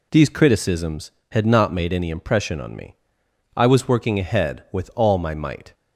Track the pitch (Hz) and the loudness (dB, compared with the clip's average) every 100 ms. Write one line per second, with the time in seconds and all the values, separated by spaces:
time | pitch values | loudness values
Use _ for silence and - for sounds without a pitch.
0 | _ 156 147 - 151 107 - 85 82 78 | _ 4 4 4 2 2 0 -4 -4 -8
1 | - _ _ 113 110 117 101 90 85 90 | -12 _ _ -2 2 2 2 -2 -2 -2
2 | 85 80 - 110 - 78 57 55 50 _ | -4 -6 -2 -2 -2 -10 -10 -14 -16 _
3 | _ _ _ _ _ - 123 131 - 120 | _ _ _ _ _ 0 4 4 2 -2
4 | 120 101 90 110 78 64 _ 95 87 - | 0 -4 -2 0 -2 -4 _ -10 -8 0
5 | 110 95 82 78 73 - - _ _ | 0 2 -2 -6 -8 -10 -18 _ _